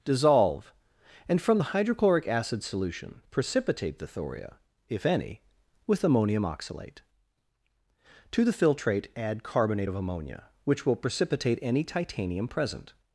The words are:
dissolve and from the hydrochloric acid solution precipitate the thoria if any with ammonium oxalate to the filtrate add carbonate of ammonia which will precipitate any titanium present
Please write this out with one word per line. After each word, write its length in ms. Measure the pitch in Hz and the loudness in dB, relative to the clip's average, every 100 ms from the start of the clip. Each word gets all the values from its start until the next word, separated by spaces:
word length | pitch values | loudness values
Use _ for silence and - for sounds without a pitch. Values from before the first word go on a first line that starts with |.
dissolve 680 | 139 135 151 135 95 71 - _ _ _ _ - - | 0 2 6 6 4 0 -12 _ _ _ _ -16 0
and 100 | 175 | 0
from 200 | - 220 | 4 2
the 180 | 151 | 2
hydrochloric 540 | 196 214 233 202 170 117 | 0 0 2 4 4 2
acid 340 | 113 113 113 | -2 -2 -6
solution 580 | - 98 95 - - - _ | -4 -4 -4 -6 -14 -18 _
precipitate 680 | - - 262 - - 85 71 | -4 0 0 0 -2 -4 -6
the 80 | 76 | -10
thoria 520 | - 73 57 - - _ _ _ | -8 -8 -8 -12 -18 _ _ _
if 160 | 104 | -2
any 360 | 151 175 - 117 _ _ _ _ - | 0 0 -4 -12 _ _ _ _ -2
with 160 | 202 | 2
ammonium 400 | 180 123 104 107 | 4 4 4 2
oxalate 560 | 92 76 - - - - _ _ _ _ _ _ _ _ _ _ _ - _ | 0 -4 -10 -12 -14 -18 _ _ _ _ _ _ _ _ _ _ _ -20 _
to 140 | - | 2
the 80 | 233 | 2
filtrate 560 | - 165 139 - 101 - - | 4 2 4 0 0 -2 -6
add 260 | 110 107 | -4 -6
carbonate 480 | - 127 110 107 98 | -2 2 2 2 -2
of 80 | 95 | -2
ammonia 540 | 92 87 73 - - _ - | -4 -6 -8 -12 -18 _ -2
which 180 | 143 | 0
will 120 | 143 117 | 0 0
precipitate 640 | 127 - 170 139 127 120 | -2 -2 -2 0 0 0
any 200 | 127 131 | 0 -2
titanium 640 | 160 175 175 - 90 90 117 | 0 -4 -4 -4 -4 -2 -4
present 460 | - 127 - - _ _ | -4 -4 -6 -14 _ _